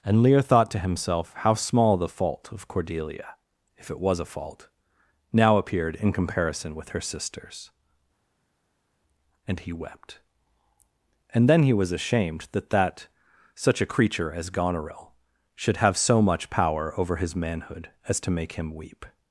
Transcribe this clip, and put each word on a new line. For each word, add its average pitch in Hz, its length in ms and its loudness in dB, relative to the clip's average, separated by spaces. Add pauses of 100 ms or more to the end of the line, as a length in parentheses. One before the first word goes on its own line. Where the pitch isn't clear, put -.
And 107 200 4
Lear 135 180 6
thought 120 300 4
to 107 80 -4
himself 85 580 -4
how 110 160 2
small 113 420 2
the 87 120 -2
fault - 440 -6
of - 160 -16
Cordelia 80 680 -8 (420)
(if - 140 -16
it - 80 -8
was 90 200 0
a 82 60 -6
fault) - 420 -14 (640)
now 110 280 6
appeared 82 360 -2
in 104 160 0
comparison 85 640 -2
with 78 160 -14
her 85 120 -6
sister's, - 680 -12 (1800)
and 92 140 -4
he 87 120 -10
wept; - 460 -14 (1120)
and 120 160 6
then 160 140 8
he 131 100 4
was 95 180 2
ashamed 85 600 -2
that - 180 -6
that 95 380 0 (480)
such - 240 0
a 95 100 -2
creature 87 440 0
as 85 160 -8
Goneril 87 640 -4 (420)
should - 220 -2
have 101 180 4
so 117 240 4
much 95 300 2
power 78 500 -2
over 87 160 -2
his 82 180 -4
manhood 82 540 -8 (220)
as 98 100 -2
to - 100 -6
make 82 240 -4
him 80 200 -8
weep. - 320 -16 (240)